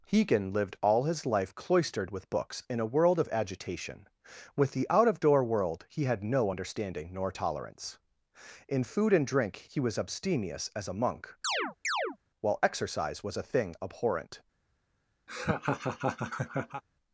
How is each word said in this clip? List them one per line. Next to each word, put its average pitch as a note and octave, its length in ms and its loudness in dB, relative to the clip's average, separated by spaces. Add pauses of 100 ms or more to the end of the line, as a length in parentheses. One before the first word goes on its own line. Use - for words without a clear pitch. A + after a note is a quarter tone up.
Hegan A#2 420 4
lived G2+ 320 -2
all G#2+ 220 6
his D#3 240 -2
life G2+ 260 0
cloistered D#3 560 0
with F#2+ 220 -8
books - 360 -2
in A#2+ 120 -2
a A2+ 80 0
world E3 320 4
of D#3 120 0
agitation. F#2+ 760 -4 (480)
With C#3 140 4
the C3 180 -2
out G#3 180 6
of G3 120 2
door C#3+ 240 6
world G2+ 460 0
he D3+ 160 -2
had A2+ 180 0
no A2 280 2
understanding F2+ 640 -6
nor F#2+ 200 -2
tolerance. D2 680 -6 (720)
In C3+ 140 2
food G#3 280 2
and D#3+ 160 6
drink A#2 440 -2
he D3+ 100 -2
was A#2 160 0
abstemious G#2 760 -4
as G#2 120 -6
a F#2+ 120 -6
monk, A2 360 -2 (1040)
while G#2 220 0
exercise F#2 600 -2
was G2+ 120 -6
a F#2+ 60 -4
thing G2 400 0
abhorrent. F#2+ 600 -4 (2750)